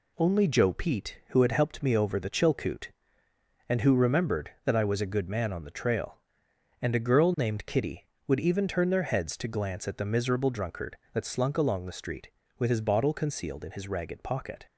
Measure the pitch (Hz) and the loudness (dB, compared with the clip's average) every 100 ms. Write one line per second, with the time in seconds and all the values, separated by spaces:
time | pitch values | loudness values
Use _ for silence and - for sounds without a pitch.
0 | _ - 170 202 196 123 95 - 175 117 | _ 0 2 4 4 4 4 2 -2 -2
1 | - - _ 131 123 123 147 - 139 110 | -6 -16 _ 4 4 2 0 0 0 2
2 | 104 104 92 - 165 147 95 - - _ | 2 -2 -4 2 2 2 -4 -6 -12 _
3 | _ _ _ _ _ _ _ 120 127 127 | _ _ _ _ _ _ _ 2 4 6
4 | 123 143 139 80 - _ - 113 104 101 | 4 2 0 -2 -4 _ 0 2 2 0
5 | 101 104 90 110 113 90 73 - 120 110 | 0 -2 -2 -2 -2 -4 -10 -4 -2 0
6 | - - _ _ _ _ _ _ 123 117 | -4 -12 _ _ _ _ _ _ -2 0
7 | 117 131 170 175 113 104 - 139 101 - | 4 4 4 2 -2 -2 -2 -2 -2 -10
8 | _ _ - 135 170 180 196 - 180 185 | _ _ 0 2 2 0 0 0 0 0
9 | 160 107 80 - 117 110 101 90 - - | 0 -2 -2 -6 -6 -4 -4 -4 -6 -4
10 | 104 117 120 127 135 113 87 - 65 - | -2 0 0 0 0 -2 -6 -6 -10 -10
11 | _ 113 - - 131 143 139 95 90 - | _ -6 -4 -2 0 2 0 0 -6 -10
12 | - 78 - _ _ _ 120 117 107 104 | -8 -10 -12 _ _ _ 0 2 2 2
13 | 139 151 151 - 80 69 - - 95 92 | 2 0 -4 -4 -8 -8 -10 -10 -6 -6
14 | 82 - - 135 - - - | -6 -10 -6 -6 -6 -14 -16